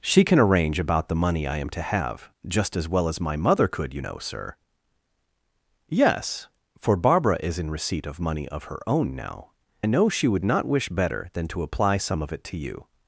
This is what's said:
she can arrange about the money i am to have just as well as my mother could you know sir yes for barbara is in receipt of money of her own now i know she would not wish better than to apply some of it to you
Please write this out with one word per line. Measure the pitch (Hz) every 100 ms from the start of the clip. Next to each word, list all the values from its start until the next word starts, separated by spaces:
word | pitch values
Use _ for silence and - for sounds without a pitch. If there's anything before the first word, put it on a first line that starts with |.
she | - -
can | 196 165
arrange | 104 92 78 82
about | 82 80 -
the |
money | 82 87 82
i | 71 76
am | 71
to | 82
have | - 101 65 57 - _ -
just | 98 101
as | 92 80
well | 90 82
as | 80
my | 82 76
mother | 98 190 110
could | - 71
you | 71
know | 65 -
sir | - - 50 - _ _ _ _ _ _ _ _ _ _ _ _ _
yes | 185 277 - - - - _ _ _
for | -
barbara | 95 117 175 131 87
is | 90 85
in | 78
receipt | 78 - 82 78
of | 78
money | 85 78 71
of | 73
her | - - -
own | 151 135 131
now | 104 - - _ _ _
i | 110
know | 127 214
she | - 135
would | 95
not | 98 135 -
wish | 139 -
better | 87 90 50 -
than | 87 82
to | 87
apply | 78 - 101 98
some | - 87
of | 73
it | 80
to | - 85
you | 67 50 - _